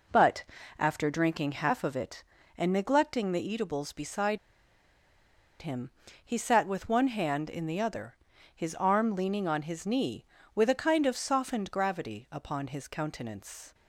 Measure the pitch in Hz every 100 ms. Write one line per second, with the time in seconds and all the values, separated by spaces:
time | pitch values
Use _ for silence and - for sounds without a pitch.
0 | _ 226 151 - - - - - 151 -
1 | 151 147 165 160 143 143 151 247 151 131
2 | - - - _ _ - 175 190 196 277
3 | 302 262 196 175 - 220 190 143 147 -
4 | 147 - 202 214 _ _ _ _ _ _
5 | _ _ _ _ _ _ 160 127 120 _
6 | - - _ 240 - 226 170 190 - 233
7 | 269 214 160 143 156 165 160 170 220 -
8 | - _ _ _ - _ 165 165 185 202
9 | 226 190 190 208 185 151 147 165 196 262
10 | 165 104 - - - - 220 254 320 320
11 | 277 240 - 269 254 233 190 196 196 175
12 | 117 104 123 - - 143 139 143 - -
13 | 156 - 117 101 - - - _